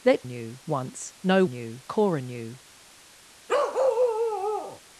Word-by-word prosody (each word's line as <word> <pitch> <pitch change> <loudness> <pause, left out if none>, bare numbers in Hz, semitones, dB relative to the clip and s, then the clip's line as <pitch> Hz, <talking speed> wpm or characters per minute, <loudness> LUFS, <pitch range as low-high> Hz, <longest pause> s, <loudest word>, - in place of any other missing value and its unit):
Let 255 - +5
knew 120 -1 -11
once 140 -5 -5
know 190 0 +6
knew 120 -5 -5
Cora 200 -9 +2
knew. 120 -1 -10
130 Hz, 85 wpm, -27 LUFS, 120-185 Hz, -, know